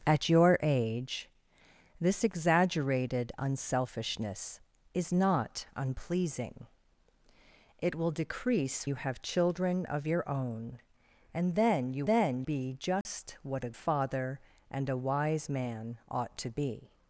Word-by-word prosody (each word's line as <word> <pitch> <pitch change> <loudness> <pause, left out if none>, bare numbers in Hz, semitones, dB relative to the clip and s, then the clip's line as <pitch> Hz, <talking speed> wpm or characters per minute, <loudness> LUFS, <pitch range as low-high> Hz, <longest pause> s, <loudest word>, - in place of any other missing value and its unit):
At 155 0 +4
your 170 +2 +9
age 125 -4 0 0.7
this 190 +5 +2
exaggerated 155 - +3
unselfishness 125 -6 -3 0.3
is 180 -1 -2
not 190 0 +2
unpleasing. 135 0 -3 1.1
It 175 +1 +1
will 165 +1 0
decrease 160 - -1
you 140 0 -1
have 130 -2 -5
children 180 +1 +1
of 145 0 -4
your 165 0 0
own, 120 -3 -4 0.5
and 175 +1 0
then 205 - +3
you 140 +1 -3
then 140 - +3
be 130 -2 -3
just 185 +7 -3
what 135 -2 -5
a 120 - -6
father 135 -2 -1 0.3
and 135 0 -3
a 130 - 0
wise 145 +4 0
man 120 -4 -4
ought 125 -2 -4
to 125 - -4
be. 135 -2 -5
140 Hz, 120 wpm, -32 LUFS, 130-175 Hz, 1.1 s, your